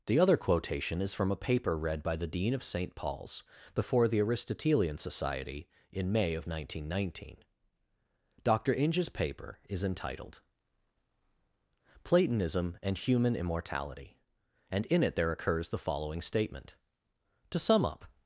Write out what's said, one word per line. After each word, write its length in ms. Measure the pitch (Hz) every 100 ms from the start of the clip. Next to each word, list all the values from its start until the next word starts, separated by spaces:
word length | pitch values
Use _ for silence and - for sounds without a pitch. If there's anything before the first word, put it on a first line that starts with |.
| -
The 120 | 123
other 180 | 185 165
quotation 640 | - 85 - 71 - 85
is 120 | 98
from 180 | - 98
a 100 | 101
paper 360 | - 123 98 80
read 240 | 78 78
by 140 | 85
the 120 | 82 82
Dean 260 | 90 101
of 100 | 131
Saint 320 | - 87 87
Paul's 480 | - 76 67 - - - - -
before 320 | - - 123 117
the 120 | 110
Aristotelian 760 | 104 120 - - 156 143 85 76
Society 720 | - - 71 67 67 71 - _ _
in 200 | 95 92
May 220 | 107 90
of 140 | 80 82
nineteen 400 | 80 76 82 76
nineteen. 500 | 92 95 - 69 - _ _ _ _ _ _ _ _ _ -
Doctor 300 | 120 110 -
Inge's 360 | 120 151 165 165
paper 500 | - 78 - 53 - -
is 140 | 95
entitled 580 | 98 90 67 67 - - _ _ _ _ _ _ _ _ _ _ _ _ _ _ _ -
'Platonism 760 | - 175 175 120 85 90 87 87
and 160 | 98 95
Human 380 | - 123 120
Immortality,' 840 | 117 87 82 - 69 71 69 67 _ _ _ _ _ _
and 160 | 95 110
in 160 | 175
it 120 | 110
there 160 | - 82
occurs 380 | 82 - 82 82
the 80 | -
following 460 | - 73 76 82
statement: 540 | - 110 110 67 - - _ _ _ _ _ _ _
'To 80 | 170
sum 260 | - 220
up. 260 | 98 82 - _